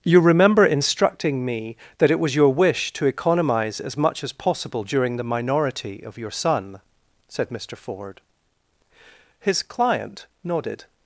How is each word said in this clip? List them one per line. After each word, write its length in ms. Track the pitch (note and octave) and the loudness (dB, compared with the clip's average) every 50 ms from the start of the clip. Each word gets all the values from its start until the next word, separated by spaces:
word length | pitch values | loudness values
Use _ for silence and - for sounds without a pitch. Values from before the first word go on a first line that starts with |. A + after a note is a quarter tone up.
| _ | _
"You 160 | F3 E3 F3+ | 6 6 8
remember 460 | E3 E3+ E3 E3+ F#3+ G3+ G#3+ G#3+ G3+ | 8 8 6 6 6 6 6 6 4
instructing 800 | - D#3 C#3+ C#3 - - - G3+ - F#3+ - - D#3+ C#3 C3 B2+ | 4 4 0 -2 -2 0 0 0 0 0 -2 -4 -4 -2 -2 -4
me 300 | B2+ A#2+ A2+ A2 A2+ A2+ _ - - _ _ | -4 -4 -6 -8 -10 -12 _ -20 -20 _ _
that 100 | D#3+ C#3+ | 2 2
it 100 | E3 D#3+ | 2 0
was 160 | E3 D3 B2 | 0 -2 2
your 140 | D3+ D3 C#3 | 4 4 4
wish 420 | C3 C#3+ F#3 F3+ - - - - - | 4 4 2 2 2 -2 -8 -10 -6
to 120 | - D#3+ | -2 -2
economize 760 | C3+ B2+ - - E3+ E3 F3 E3 C#3+ A#2 A2+ A2 A2 G#2 - | -2 -2 0 0 0 0 2 0 0 0 0 -2 -4 -6 -8
as 160 | - C#3 - | -10 -8 -4
much 280 | C#3+ D3 D#3+ - - - | 0 0 0 0 -2 -10
as 100 | B2 - | -12 -12
possible 500 | - - F#3 E3+ - - - - - G#2+ | -4 -2 -2 -2 -2 -8 -8 -6 -6 -6
during 340 | - C#3+ C3+ B2+ B2 A#2+ | -2 0 0 0 0 -2
the 140 | A#2+ A#2+ A#2 | -4 -4 -4
minority 720 | A#2+ A#2+ A#2+ B2+ C#3 D3+ D3+ C3+ B2 - - G#2 G2 - - | -4 -4 -2 -2 0 0 0 -2 -4 -6 -10 -10 -12 -12 -14
of 140 | A2 - | -16 -14
your 140 | B2 A2+ G#2 | -12 -12 -10
son?" 480 | - - - E3 D#3 A#2 F#2+ G2 F#2+ F#2 _ _ _ _ _ _ _ _ _ _ | -10 -4 -2 -2 -2 -2 -4 -8 -18 -20 _ _ _ _ _ _ _ _ _ _
said 220 | - - A#2+ - | -6 -6 -6 -6
Mister 240 | A#2+ A2 - - - | -6 -12 -12 -14 -16
Ford. 440 | - - - G2+ F#2+ G2+ G2 G2 - _ _ _ _ _ _ _ _ _ _ _ _ _ _ _ _ - - - _ _ _ _ _ | -16 -12 -12 -12 -12 -12 -16 -16 -20 _ _ _ _ _ _ _ _ _ _ _ _ _ _ _ _ -20 -20 -20 _ _ _ _ _
His 220 | - G3+ F#3 - | -4 -2 -2 -2
client 640 | - _ - - A#3+ B3 G3 A#2 G#2 G#2 - - - _ _ _ - | -6 _ -4 -2 0 0 0 -2 -4 -8 -14 -18 -20 _ _ _ -8
nodded. 420 | F3 F3 D#3+ - A2 G#2+ - - _ _ _ _ | -6 -6 -4 -4 -6 -10 -10 -14 _ _ _ _